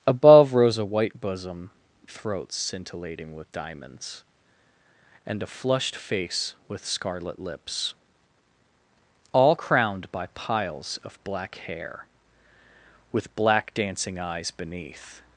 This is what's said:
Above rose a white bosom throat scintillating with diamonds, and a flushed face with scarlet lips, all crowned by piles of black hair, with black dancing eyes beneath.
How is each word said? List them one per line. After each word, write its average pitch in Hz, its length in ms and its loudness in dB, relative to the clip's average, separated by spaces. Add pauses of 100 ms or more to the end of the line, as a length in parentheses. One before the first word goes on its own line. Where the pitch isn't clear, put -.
Above 143 460 10
rose 117 260 4
a 107 60 -2
white 107 360 -2
bosom 90 480 -8 (400)
throat 98 440 -6
scintillating 82 800 -10
with 78 180 -14
diamonds, 73 680 -12 (1040)
and 107 160 -6
a 101 40 -6
flushed - 500 -2
face - 580 -6 (140)
with 101 160 -12
scarlet 90 540 -6
lips, - 560 -8 (1400)
all 135 240 6
crowned 107 560 0
by 92 240 -6
piles 92 680 -4
of - 200 -16
black 92 420 -8
hair, - 400 -10 (1040)
with - 240 -4
black 107 380 2
dancing 98 440 -4
eyes 85 320 -6
beneath. 85 720 -12 (140)